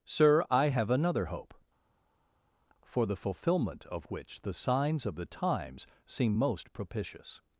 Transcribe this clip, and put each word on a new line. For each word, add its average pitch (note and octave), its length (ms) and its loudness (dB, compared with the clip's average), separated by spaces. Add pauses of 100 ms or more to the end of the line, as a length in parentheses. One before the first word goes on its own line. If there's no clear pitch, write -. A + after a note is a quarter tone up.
Sir, D3+ 440 6
I C3+ 200 4
have B2 240 0
another C3+ 360 2
hope, - 280 -8 (1300)
for A#2+ 220 0
the G2 100 -2
fulfillment G#2 680 -2
of E2+ 180 -6
which - 380 -10
the G2 100 -4
signs C#3 540 0
of F2 80 -4
the E2+ 100 -6
times E2 640 -6 (180)
seem - 320 0
most A2+ 380 -2
propitious. - 680 -10 (180)